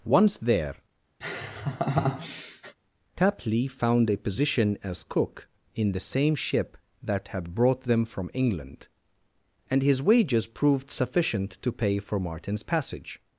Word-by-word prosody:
Once 205 +1 +5
there, 80 -12 0 2.4
Tapley 130 - +1
found 120 -3 +2
a 100 - +2
position 110 -1 +1
as 90 -2 +2
cook - - -3 0.3
in 105 -3 0
the 95 - -3
same 145 +10 +4
ship - - -1 0.3
that 100 -1 -3
had 85 -2 -7
brought 130 +2 +3
them 115 -2 +2
from 95 -6 -7
England 95 - -3 0.8
and 135 0 +3
his 135 -1 +4
wages 150 - +4
proved 140 +3 +1
sufficient 120 - 0
to 125 - -1
pay 100 -3 0
for 100 0 -4
Martin's 90 +4 -5
passage. 165 -4 -3
115 Hz, 125 wpm, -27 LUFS, 100-135 Hz, 2.4 s, Once